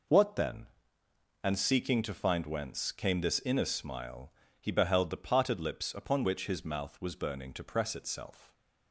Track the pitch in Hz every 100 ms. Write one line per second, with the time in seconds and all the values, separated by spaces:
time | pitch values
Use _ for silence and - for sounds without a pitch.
0 | _ 165 208 - 69 57 57 _ _ _
1 | _ _ _ _ 101 95 - 131 - 120
2 | 107 98 98 87 76 76 69 - - -
3 | 101 90 82 - 127 131 82 - 78 64
4 | 62 62 67 _ _ _ - 98 90 92
5 | 87 90 - 127 127 101 78 - - 104
6 | - 139 107 95 - 87 80 73 73 -
7 | 90 85 78 67 65 - - 113 104 69
8 | - - - - - _ _ _ _